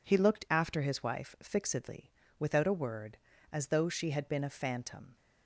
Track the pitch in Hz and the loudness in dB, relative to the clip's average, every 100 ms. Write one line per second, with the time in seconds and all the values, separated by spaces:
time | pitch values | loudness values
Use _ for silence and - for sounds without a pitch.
0 | - 196 202 214 - 160 165 160 139 135 | 4 6 6 4 0 2 2 0 -2 -2
1 | 120 135 131 - - 202 - 131 - - | -2 -4 -8 -16 -4 -4 -2 -4 -6 -14
2 | - _ _ _ 151 151 165 190 131 110 | -16 _ _ _ 2 2 2 0 -2 -6
3 | 107 - _ - _ 151 135 156 170 - | -10 -16 _ -20 _ -8 0 2 2 -2
4 | 165 147 143 147 143 - 135 123 - 104 | -2 -4 -2 -4 -4 -4 -4 -4 -8 -14
5 | - 120 _ _ | -18 -20 _ _